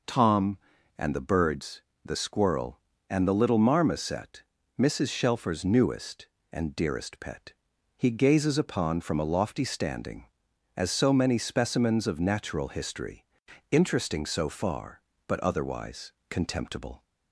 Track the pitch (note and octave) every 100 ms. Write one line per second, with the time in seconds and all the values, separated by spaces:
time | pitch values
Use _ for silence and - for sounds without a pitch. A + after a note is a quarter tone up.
0 | - C3 A2+ G#2 G2 G2 _ _ _ -
1 | D2+ C#2 C2+ F#2 E2 C#2+ - - _ _
2 | - D2+ - G#2+ G2 C#2+ B1 - _ _
3 | _ F#2+ F#2 G2+ A#2 A2+ A2+ D#3 D3 C#2+
4 | - B1 - - _ _ _ - C3+ -
5 | C3 - B2+ A#2 G2+ D#2 F#2 A#2+ F#2+ A1
6 | - - - _ _ D2 D#2+ C#2 D#2+ A#1+
7 | - - - - - _ _ _ _ _
8 | B2+ A2 C3+ D#3 D3+ C#3+ D3+ - E2 E2+
9 | - D2+ D#2 F2 G#2+ - C3 - E2 B1
10 | A1+ G#1+ - _ _ _ _ - F2+ -
11 | C#3 C3+ C3 A#2 - - A#2+ C3 A#2 A2+
12 | A2 D2+ F2+ G#2+ - D#2+ C#2 D#2 - -
13 | A1 - _ _ _ - _ C#3+ F3+ B2
14 | - D#2+ D2+ - D2+ - G2+ C2+ G1+ -
15 | _ _ - - F2+ E2+ C2+ A#1+ A1 A#1
16 | - _ _ - E2+ D2 B1 - B1 B1
17 | _ _ _